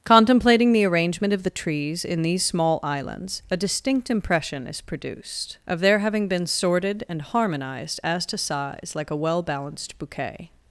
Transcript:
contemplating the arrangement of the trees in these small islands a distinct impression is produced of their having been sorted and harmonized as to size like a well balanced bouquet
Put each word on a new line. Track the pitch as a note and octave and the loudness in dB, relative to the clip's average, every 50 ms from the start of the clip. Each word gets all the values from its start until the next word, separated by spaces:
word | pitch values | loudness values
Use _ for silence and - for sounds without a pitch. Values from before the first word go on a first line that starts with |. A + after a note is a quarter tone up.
| _ | _
contemplating | - A3+ A3+ A3 A3+ B3+ A#3+ G3+ A#3+ A#3 A3 A#3+ A#3+ | 8 8 8 10 8 6 6 6 6 6 6 6 6
the | A#3 A3 G3+ | 6 6 4
arrangement | F#3+ E3+ E3+ E3+ F3 F3 - G3+ G3+ | 4 4 2 2 2 0 0 0 0
of | G3+ F#3+ F#3 | 0 0 0
the | F#3 | -4
trees | _ - - E3+ D3+ D3 C#3+ D3 D#3+ F3 - | _ -2 -4 -2 -2 -2 -2 -4 -4 -6 -4
in | - F3 E3 | -2 -2 0
these | D#3+ E3 F3 F#3 - | 0 0 0 0 0
small | - - F3 D#3+ D#3+ D#3+ - - | 0 0 2 2 2 2 0 -2
islands | C#3+ C#3+ C#3+ - - G#1+ - F3+ F#3+ - - - - | -4 -4 -4 -6 -8 -10 -10 -10 -10 -10 -12 -6 -6
a | F#3+ | -4
distinct | F3 G3+ F#3+ - - - C4+ C4+ C4 A#3+ - | -2 -2 -2 -2 -2 -2 0 0 0 0 0
impression | A#3+ G#3 - - F3+ D#3+ - - D3+ C#3 B2 | -2 -2 0 0 0 0 0 -4 -8 -8 -8
is | C#3+ D3+ - | -10 -12 -12
produced | - - E3+ C#3 - - - - - - - - - - - _ _ | -10 -10 -10 -8 -8 -10 -10 -10 -14 -12 -10 -10 -10 -12 -14 _ _
of | - F3+ E3 | -6 -4 2
their | F#3 G3 G#3 G#3 | 4 4 4 4
having | G3+ A3 G#3 G#3+ G#3 | 2 0 0 -2 0
been | F#3 F#3 F3 F3 | 0 0 -2 -2
sorted | D#3+ - - - F3+ F3 F3+ F#3 G3 G3+ G#3+ - | -2 -2 0 2 2 2 2 0 -2 -4 -4 -6
and | - E3+ D#3 | -8 -6 -8
harmonized | C#3+ - - A#3 A3+ G3+ D#3 C#3 C3+ C3 C3+ B2 - D#3 - - - | -6 -2 0 0 0 0 -2 -4 -6 -8 -8 -10 -8 -8 -8 -4 -2
as | E3 E3+ F3+ F3 | -2 -2 -2 -4
to | - - | -4 -4
size | F3 - - D#3 C#3+ C#3+ C#3 - - - - - | -6 -4 -4 -2 -4 -4 -6 -8 -10 -12 -8 -8
like | D#3 D#3 - | -8 -4 -4
a | D3+ | -4
well | D3 D#3 D#3+ E3 F3 | -2 0 0 0 0
balanced | E3+ E3 D3 C#3 C#3 D3 D3+ - - - - - | -2 -2 -4 -4 -6 -8 -10 -10 -12 -12 -10 -12
bouquet | D3+ - - - C3 G#2 - - E3 - _ _ _ _ | -12 -10 -8 -8 -8 -8 -8 -12 -16 -18 _ _ _ _